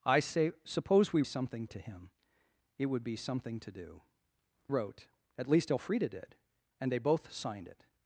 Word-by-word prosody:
I 130 - +7
say, 155 +2 +2
suppose 195 +3 +4
we 160 - +6
something 125 -4 -5
to 105 - -11
him. 95 -3 -14 0.7
It 140 - +1
would 130 -3 -1
be 115 -2 -5
something 120 -2 -5
to 105 - -13
do." 90 -4 -15 0.7
Wrote. - - -3 0.3
At 125 - -4
least 160 +4 +5
Elfrida - - +1
did, - - -14 0.5
and 130 0 0
they 125 - +1
both 150 +6 +2
signed 100 -5 -7
it. - - -22
130 Hz, 170 wpm, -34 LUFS, 110-150 Hz, 0.7 s, I